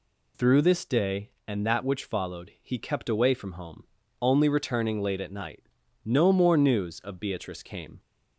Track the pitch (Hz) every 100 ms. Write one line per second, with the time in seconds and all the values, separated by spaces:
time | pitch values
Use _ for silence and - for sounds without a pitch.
0 | _ _ _ - 123 135 156 175 - 120
1 | 98 98 107 _ - 101 107 117 127 135
2 | - 107 92 87 87 _ _ 123 - 135
3 | - 107 127 127 101 87 85 80 - _
4 | _ _ 127 139 151 147 - 123 113 107
5 | 101 95 90 101 82 - _ _ _ _
6 | 107 131 180 190 175 165 143 117 87 -
7 | 101 90 101 92 - 85 - 95 82 95
8 | _ _ _